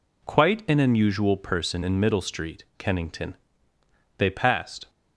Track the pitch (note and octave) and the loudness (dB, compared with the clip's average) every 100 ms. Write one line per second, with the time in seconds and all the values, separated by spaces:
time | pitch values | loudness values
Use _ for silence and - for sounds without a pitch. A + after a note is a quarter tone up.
0 | _ _ - - D#3+ A3 - D3 C3+ A#2 | _ _ 0 2 4 2 0 2 4 4
1 | G#2 G2 G2+ G2 - F2+ D#2 F2 F2 F#2+ | 2 2 0 0 -2 -4 -2 -4 -2 2
2 | G#2+ G#2 - - E2 D#2 - _ - F2+ | 2 0 -4 -8 -10 -12 -20 _ -4 -2
3 | E2+ - E2+ - _ _ _ _ _ _ | -4 -8 -12 -12 _ _ _ _ _ _
4 | _ _ G2 - B2 G2+ - - - _ | _ _ -2 2 0 0 -6 -16 -18 _
5 | _ | _